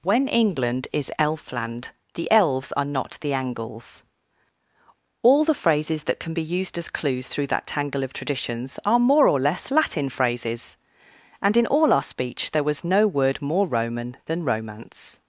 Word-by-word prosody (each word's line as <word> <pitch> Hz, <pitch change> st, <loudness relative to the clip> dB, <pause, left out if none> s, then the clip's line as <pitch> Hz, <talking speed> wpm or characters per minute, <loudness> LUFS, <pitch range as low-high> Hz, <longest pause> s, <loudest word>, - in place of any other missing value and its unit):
When 230 Hz, +10 st, +2 dB
England 135 Hz, -, +1 dB
is 145 Hz, -, -1 dB
Elfland, 125 Hz, -6 st, -3 dB, 0.2 s
the 170 Hz, -, -4 dB
elves 150 Hz, -12 st, +4 dB
are 140 Hz, -, 0 dB
not 140 Hz, -2 st, -4 dB
the 145 Hz, -2 st, -2 dB
Angles. 120 Hz, -3 st, -3 dB, 1.2 s
All 280 Hz, +6 st, +6 dB
the 315 Hz, -, +3 dB
phrases 155 Hz, -, 0 dB
that -, -, -1 dB
can 165 Hz, -, -6 dB
be 165 Hz, 0 st, -2 dB
used 180 Hz, +2 st, -3 dB
as 170 Hz, -, -2 dB
clues 130 Hz, -4 st, -2 dB
through 145 Hz, -1 st, -2 dB
that -, -, -1 dB
tangle 145 Hz, -2 st, -2 dB
of 135 Hz, 0 st, -5 dB
traditions 130 Hz, -2 st, -4 dB
are 230 Hz, +4 st, +5 dB
more 275 Hz, +5 st, +5 dB
or 140 Hz, -, +3 dB
less 145 Hz, -, 0 dB
Latin 265 Hz, -, +2 dB
phrases. 120 Hz, -3 st, -2 dB, 0.6 s
And 205 Hz, +4 st, +3 dB
in 235 Hz, -, +5 dB
all 305 Hz, +5 st, +4 dB
our 140 Hz, -, +4 dB
speech 125 Hz, -3 st, -3 dB
there 150 Hz, -2 st, +1 dB
was 150 Hz, -1 st, 0 dB
no 195 Hz, +5 st, +4 dB
word 135 Hz, -8 st, 0 dB
more 175 Hz, +7 st, +1 dB
Roman 120 Hz, 0 st, -3 dB
than 165 Hz, 0 st, -3 dB
"romance." 110 Hz, -2 st, -1 dB
145 Hz, 170 wpm, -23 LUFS, 130-185 Hz, 1.2 s, All